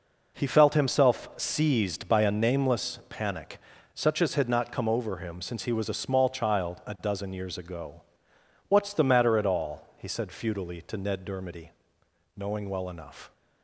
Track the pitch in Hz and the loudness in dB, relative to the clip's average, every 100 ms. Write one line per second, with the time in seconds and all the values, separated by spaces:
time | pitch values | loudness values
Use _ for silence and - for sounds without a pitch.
0 | _ _ _ - 139 151 147 151 139 - | _ _ _ -6 4 8 8 6 2 6
1 | 131 - - - - - 156 123 98 - | 4 4 -6 -6 -4 0 2 2 2 -2
2 | - 107 107 104 113 139 135 117 - - | 2 4 4 2 2 2 2 0 -2 -10
3 | - - 104 87 - - - - _ - | -16 -6 -6 -6 -12 -18 -20 -20 _ -2
4 | 160 - 170 - 120 120 117 - 113 117 | 0 2 0 0 2 0 0 -2 0 0
5 | 113 90 90 87 - 120 - 113 110 101 | -2 -6 -8 -10 -8 -6 -2 -2 -2 -4
6 | - 131 131 - 110 104 87 90 - 104 | 0 2 2 0 0 0 0 -6 -10 -6
7 | 107 98 98 92 92 90 85 87 76 80 | -4 -4 -6 -6 -8 -8 -10 -10 -10 -14
8 | _ _ _ _ _ _ _ 202 202 - | _ _ _ _ _ _ _ 2 4 0
9 | 135 123 117 110 101 87 76 73 - _ | 4 4 4 2 2 0 -2 -8 -16 _
10 | - - 98 - 113 101 87 87 - 107 | -8 -6 -8 -4 -4 -4 -6 -8 -8 -4
11 | 98 98 92 95 92 85 80 _ _ _ | -2 -4 -4 -8 -8 -10 -14 _ _ _
12 | _ _ _ - 101 104 101 95 92 87 | _ _ _ -8 -4 -4 -4 -4 -4 -8
13 | 82 - - _ _ _ | -14 -16 -20 _ _ _